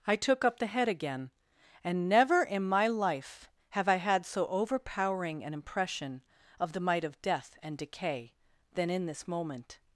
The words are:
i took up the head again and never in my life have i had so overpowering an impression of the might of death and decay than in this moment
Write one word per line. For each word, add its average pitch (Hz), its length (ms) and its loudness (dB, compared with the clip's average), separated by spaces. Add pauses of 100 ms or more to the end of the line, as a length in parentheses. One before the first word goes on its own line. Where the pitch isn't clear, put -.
i 208 80 4
took 254 280 2
up 240 160 2
the 233 80 -2
head 233 200 0
again 139 440 -4 (520)
and 175 260 0
never 262 320 6
in 196 220 -2
my 190 240 4
life 196 640 -2 (200)
have 196 180 0
i 190 100 6
had 185 280 2
so 185 220 -2
overpowering 190 960 -2
an 151 100 -6
impression 147 720 -6 (360)
of 165 140 -2
the 185 60 -4
might 175 240 0
of 147 180 -8
death 170 400 -2
and 156 160 -8
decay 139 560 -6 (400)
than 175 160 -2
in 180 160 -2
this 151 220 -8
moment 160 520 -6 (160)